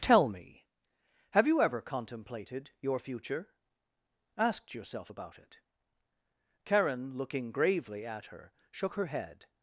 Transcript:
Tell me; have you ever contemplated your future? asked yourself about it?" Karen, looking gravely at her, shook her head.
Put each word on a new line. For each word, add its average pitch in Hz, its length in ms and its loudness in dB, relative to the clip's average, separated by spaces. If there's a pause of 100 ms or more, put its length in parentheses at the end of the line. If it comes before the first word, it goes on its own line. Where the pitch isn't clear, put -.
Tell 208 260 8
me; 90 380 -10 (640)
have 220 160 6
you 320 140 4
ever 139 180 2
contemplated 120 920 -8 (100)
your 135 180 0
future? 135 540 -6 (800)
asked - 380 -2
yourself 104 380 -8
about 95 280 -12
it?" - 220 -20 (1040)
Karen, 135 500 2
looking 127 360 -4
gravely 123 560 0
at 110 200 -8
her, - 260 -18 (180)
shook - 240 -4
her 202 120 -2
head. 107 400 -8 (160)